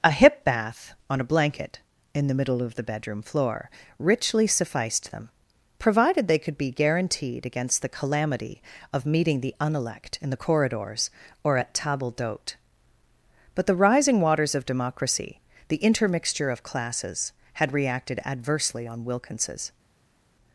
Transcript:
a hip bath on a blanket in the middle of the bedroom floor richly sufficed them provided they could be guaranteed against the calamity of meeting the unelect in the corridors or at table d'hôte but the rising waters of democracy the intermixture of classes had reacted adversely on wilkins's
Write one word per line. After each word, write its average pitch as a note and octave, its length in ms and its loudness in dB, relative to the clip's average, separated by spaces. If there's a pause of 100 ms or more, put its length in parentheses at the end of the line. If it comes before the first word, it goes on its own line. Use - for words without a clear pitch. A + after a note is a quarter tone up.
a E3 60 6
hip B3+ 340 8
bath A2+ 520 -4 (160)
on C3+ 100 0
a C3+ 80 -4
blanket D3 500 0 (360)
in C#3+ 100 2
the C#3 80 2
middle C3 300 0
of A#2 100 -6
the - 80 -6
bedroom G#2+ 400 -8
floor B2+ 480 -4 (300)
richly A3 480 2
sufficed - 640 -2
them G#2+ 180 -14 (480)
provided A#3 500 4
they D#3+ 120 4
could D3+ 180 -6
be C3+ 140 -2
guaranteed D3 760 0
against B2+ 380 -2
the - 120 -6
calamity C#3+ 680 -2 (280)
of C3 140 -2
meeting D#3 360 2
the C3 180 -4
unelect C#3+ 600 -4
in C#3 120 -4
the C3 100 -4
corridors A#2 680 0 (320)
or C#3 160 4
at - 180 -2
table C3+ 380 -2
d'hôte - 420 -6 (1040)
but F#3 100 2
the G3 80 4
rising A#3 460 4
waters D#3 340 2
of C3+ 100 -4
democracy - 760 -4 (260)
the D#3+ 160 -4
intermixture F#3 680 2
of B2 140 -4
classes A#2 680 -6 (220)
had C3+ 180 0
reacted C3 520 -2
adversely C3 640 -4
on A#2 160 -10
wilkins's A#2+ 680 -6 (840)